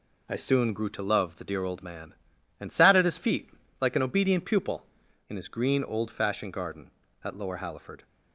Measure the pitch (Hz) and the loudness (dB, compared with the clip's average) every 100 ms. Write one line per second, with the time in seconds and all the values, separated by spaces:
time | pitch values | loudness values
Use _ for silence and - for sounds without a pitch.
0 | _ _ - 104 - 131 117 98 107 - | _ _ -8 -6 2 2 2 -2 -4 -4
1 | 98 107 90 87 92 98 92 90 90 85 | 0 2 2 -6 -4 -2 -2 -6 -10 -12
2 | 80 - _ _ _ _ 101 - 175 190 | -14 -18 _ _ _ _ -8 6 8 8
3 | 175 - 233 147 - - _ _ 131 135 | 4 0 -2 -2 -4 -20 _ _ 0 2
4 | 131 196 190 185 - 214 - 85 - _ | 2 2 2 0 2 0 0 -6 -10 _
5 | _ _ _ 98 - 110 127 139 - 110 | _ _ _ -8 -6 -2 2 2 0 -4
6 | 113 - 107 98 104 95 87 76 - _ | -4 -2 -2 -2 -8 -6 -6 -8 -18 _
7 | _ _ 98 101 98 90 90 78 - 76 | _ _ -10 -6 -6 -4 -6 -8 -14 -18
8 | - _ _ | -20 _ _